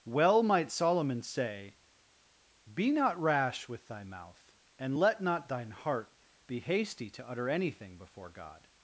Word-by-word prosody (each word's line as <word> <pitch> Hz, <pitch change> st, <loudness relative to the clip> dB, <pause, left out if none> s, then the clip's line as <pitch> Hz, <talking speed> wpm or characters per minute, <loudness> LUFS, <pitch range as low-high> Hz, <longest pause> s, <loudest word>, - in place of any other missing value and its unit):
Well 165 Hz, -, +6 dB
might 195 Hz, -7 st, +3 dB
Solomon 165 Hz, -8 st, +1 dB
say," 105 Hz, -7 st, -6 dB, 1.0 s
Be 220 Hz, -, +1 dB
not 260 Hz, -, +2 dB
rash 140 Hz, -5 st, +1 dB
with 120 Hz, -, -12 dB
thy 105 Hz, -3 st, -12 dB
mouth, 90 Hz, -3 st, -17 dB, 0.2 s
and 135 Hz, +2 st, -3 dB
let 220 Hz, +2 st, +4 dB
not 170 Hz, -4 st, -1 dB
thine 120 Hz, -4 st, -6 dB
heart -, -, -5 dB, 0.3 s
be 120 Hz, -1 st, -6 dB
hasty 180 Hz, -, -2 dB
to 115 Hz, -, -15 dB
utter 125 Hz, 0 st, -4 dB
anything 125 Hz, -, -3 dB
before -, -, -18 dB
God." -, -, -18 dB
135 Hz, 150 wpm, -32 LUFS, 115-175 Hz, 1.0 s, Well